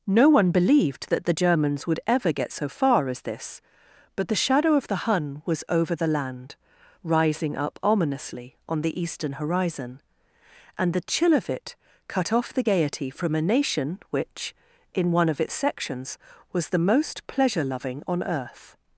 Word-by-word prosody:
No 230 +9 +7
one 205 -12 +7
believed 180 - +3
that - - 0
the 170 - +3
Germans 155 -4 +2
would 165 -1 0
ever 235 -7 +3
get - - -4
so 145 - -4
far 240 - +3
as 130 0 -5
this, - - -8 0.5
but 195 - -3
the 220 - +2
shadow 295 +4 +4
of 285 -4 +2
the 200 +1 -3
Hun 150 -9 -1
was 160 -3 -2
over 170 0 +1
the 165 +1 -1
land, 130 -3 -3 0.5
rising 160 -2 +1
up 145 +2 -4
ominously 140 - -1
on 160 -2 -2
the 165 +2 -2
eastern 165 -4 -4
horizon, 150 -4 -3 0.7
and 180 -2 0
the 180 -1 -2
chill 335 -1 +4
of - - -1
it - - -7 0.3
cut 185 +2 -2
off 240 +1 +1
the 255 - -1
gaiety 160 - 0
from 160 +3 -3
a 155 - +1
nation 180 - +1
which, - - -4 0.4
in 175 -3 +1
one 170 -1 +4
of 155 0 -2
its - - -1
sections, 135 - -3 0.4
was 175 -3 -1
the 180 - +1
most 220 - +1
pleasure 240 - +1
loving 130 +1 -5
on 180 0 -1
earth. 140 -8 -6
170 Hz, 175 wpm, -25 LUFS, 145-200 Hz, 0.7 s, No